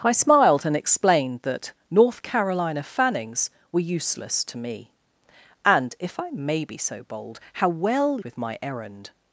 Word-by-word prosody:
I 235 0 +4
smiled 265 - +6
and 155 -1 0
explained 145 -7 +2
that 130 -1 -6 0.2
North 230 +6 +4
Carolina 180 - -2
Fannings 135 - -1 0.2
were 175 - +1
useless 170 -3 -2
to - - -11
me. 120 -3 -10 0.7
"And, 125 -2 +4
if 180 0 -9
I 350 0 -6
may 150 - -3
be - - -14
so - - -5
bold, 110 +1 -13
how 185 -2 +1
well 245 - 0
with 125 - -13
my 115 -2 -7
errand!" 105 -7 -10
160 Hz, 155 wpm, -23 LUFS, -, 0.7 s, smiled